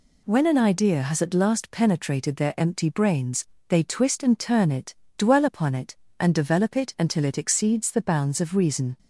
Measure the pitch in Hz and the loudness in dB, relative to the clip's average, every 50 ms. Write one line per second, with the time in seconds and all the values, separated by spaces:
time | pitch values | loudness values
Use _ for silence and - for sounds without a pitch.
0 | _ _ _ _ _ 208 208 254 302 339 311 269 233 208 185 180 208 208 170 139 | _ _ _ _ _ 0 2 2 4 4 4 4 4 4 2 2 2 2 2 0
1 | 131 139 160 - 170 175 - 180 190 208 226 226 - _ - - 233 220 180 156 | 0 -2 -2 -2 -2 0 0 2 2 2 0 -2 -4 _ -2 0 2 2 2 0
2 | - - 143 135 - 147 139 - 151 147 - - 165 170 175 - 165 156 - - | -2 -4 -4 -2 -2 -4 -2 -2 -2 -2 0 -2 -2 -2 -2 -2 -2 -2 0 2
3 | 214 208 170 139 127 123 123 - - - - - _ _ 180 165 156 - - - | 0 2 2 0 -2 -4 -4 -6 -8 -10 -20 -20 _ _ 0 0 0 -2 -2 -2
4 | 247 269 - - - 254 226 _ - - 240 226 196 156 135 131 - - - - | 0 -2 -2 -2 2 0 0 _ 0 0 0 2 2 2 0 -2 -6 -10 -20 -20
5 | - - _ - 208 220 262 285 294 269 - - 160 143 131 127 127 - - _ | -20 -20 _ -2 2 4 4 4 2 0 -2 -2 -2 -2 -2 -4 -6 -10 -18 _
6 | - - _ _ 180 175 165 170 147 143 165 175 220 220 - 262 269 - - - | -20 -20 _ _ 0 2 2 2 0 2 2 0 0 0 -2 -4 -4 -4 -4 -4
7 | 170 151 - 165 143 139 - - 147 - - - 214 214 226 220 - - - 233 | -4 -2 0 -2 -2 -2 -2 -4 -4 -4 -2 0 0 0 0 0 -2 -2 -4 -2
8 | - - 156 147 139 139 139 - 175 156 180 202 185 151 135 - 131 123 127 _ | -2 0 -2 0 0 -2 -2 -2 -4 -2 0 0 0 0 0 -2 -4 -6 -6 _
9 | _ | _